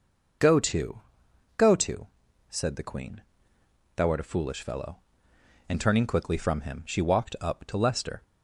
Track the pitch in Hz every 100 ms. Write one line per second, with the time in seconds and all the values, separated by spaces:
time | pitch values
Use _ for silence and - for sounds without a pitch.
0 | _ _ _ _ 147 160 - 82 64 -
1 | _ _ _ _ _ - 226 185 - 104
2 | - _ _ _ _ - 85 69 - 69
3 | 65 107 _ _ _ _ _ _ _ -
4 | 85 76 78 90 69 67 - 65 - -
5 | _ _ _ _ _ _ - 90 110 107
6 | 120 85 - 82 - 78 71 73 82 -
7 | 82 98 - - 85 - - 101 117 117
8 | - - _ _